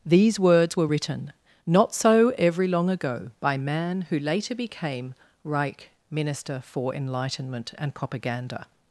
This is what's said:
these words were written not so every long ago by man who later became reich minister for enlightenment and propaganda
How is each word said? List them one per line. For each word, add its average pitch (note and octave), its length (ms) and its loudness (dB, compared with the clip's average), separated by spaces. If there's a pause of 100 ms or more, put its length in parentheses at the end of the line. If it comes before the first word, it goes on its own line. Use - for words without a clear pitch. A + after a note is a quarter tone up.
these G3+ 340 6
words E3+ 380 6
were E3 120 2
written D3 480 -4 (320)
not F3 300 4
so A3+ 420 6
every F3 300 2
long F3+ 220 0
ago B2 420 -4 (100)
by C#3 160 0
man E3 460 -4
who D#3+ 160 -2
later D#3+ 340 -4
became C#3 640 -8 (280)
reich C#3+ 480 -4 (200)
minister D3 520 -4
for B2+ 300 -6
enlightenment C3 880 -6
and D3 160 -6
propaganda B2 720 -8 (240)